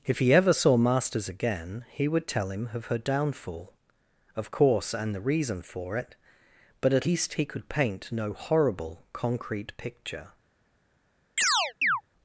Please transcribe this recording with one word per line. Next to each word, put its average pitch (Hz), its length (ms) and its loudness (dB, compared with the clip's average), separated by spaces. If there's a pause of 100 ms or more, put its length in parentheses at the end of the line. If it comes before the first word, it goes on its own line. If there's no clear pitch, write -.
If - 140 0
he 127 160 6
ever 190 180 8
saw 139 260 6
Masters 120 520 2
again 95 600 -4
he 143 160 -2
would 160 200 0
tell 101 220 -2
him 104 240 -6
of 117 140 -8
her 120 100 -2
downfall, 131 720 -4 (640)
of 110 140 -6
course 120 460 2
and 107 180 -4
the 98 80 -6
reason 123 400 -2
for 90 340 -10
it; - 200 -8 (640)
but 131 120 4
at 131 120 2
least - 300 0
he 151 100 0
could - 240 -12
paint 117 420 -2
no 110 220 -4
horrible 98 680 0 (100)
concrete 120 640 -4
picture. - 540 -12 (1900)